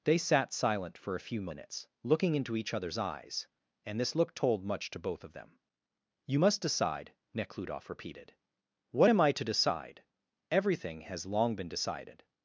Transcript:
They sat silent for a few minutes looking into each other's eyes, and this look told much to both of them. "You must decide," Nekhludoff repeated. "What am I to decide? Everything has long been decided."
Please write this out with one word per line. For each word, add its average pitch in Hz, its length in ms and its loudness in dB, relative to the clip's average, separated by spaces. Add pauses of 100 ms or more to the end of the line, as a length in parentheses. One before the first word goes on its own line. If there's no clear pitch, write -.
They 165 140 6
sat 143 340 2
silent 104 460 0
for 95 180 -4
a 90 40 -4
few 113 220 -4
minutes 80 460 -10 (140)
looking 156 320 2
into 131 220 -2
each 110 180 -2
other's 92 240 -4
eyes, 82 500 -6 (380)
and 104 140 -4
this 123 160 -2
look 165 180 2
told 113 320 2
much 98 260 -4
to - 80 -8
both 87 240 -4
of 82 100 -16
them. - 260 -16 (680)
"You 135 140 2
must 190 240 4
decide," 78 520 -2 (200)
Nekhludoff 95 560 -6
repeated. - 460 -12 (560)
"What 170 200 6
am 220 120 6
I 147 120 6
to - 120 -4
decide? 85 600 -2 (480)
Everything 160 500 0
has 87 240 -8
long 107 300 2
been 90 140 -6
decided." - 540 -8 (200)